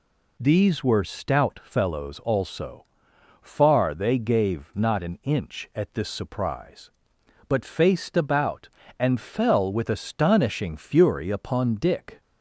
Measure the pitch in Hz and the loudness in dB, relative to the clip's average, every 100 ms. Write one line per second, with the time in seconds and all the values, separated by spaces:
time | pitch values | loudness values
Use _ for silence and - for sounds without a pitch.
0 | _ _ _ _ 127 170 196 156 127 110 | _ _ _ _ 2 4 4 2 2 2
1 | 92 - - 139 127 - - 131 95 76 | 0 -8 -2 0 0 -4 -6 -2 0 -2
2 | 71 73 - 107 92 - 65 62 _ _ | -8 -8 -2 -2 -2 -8 -10 -12 _ _
3 | _ _ _ _ - - 147 139 85 78 | _ _ _ _ -20 2 4 4 2 0
4 | 101 131 110 113 101 85 71 95 113 104 | 0 0 0 0 2 -2 -6 -2 -2 0
5 | 87 87 135 147 85 - - - 104 - | -4 -6 -2 -2 -4 -14 -12 -8 -6 -6
6 | 104 - - - 92 64 52 - - _ | -6 -8 -10 -4 -4 -6 -14 -20 -20 _
7 | _ _ _ _ _ 135 - - 175 185 | _ _ _ _ _ -4 -2 2 2 2
8 | - 175 147 147 131 73 - _ - - | 0 -2 0 0 0 -6 -16 _ -20 -2
9 | 127 123 - - 240 135 95 107 113 104 | 0 0 -4 -2 2 2 2 -2 -2 -4
10 | - - 156 214 120 - 92 80 - 147 | -6 0 2 4 2 -2 -8 -8 0 4
11 | 170 73 85 101 - 127 123 107 170 170 | 4 2 -4 -6 -2 -2 0 0 -2 -2
12 | - - _ _ | -8 -20 _ _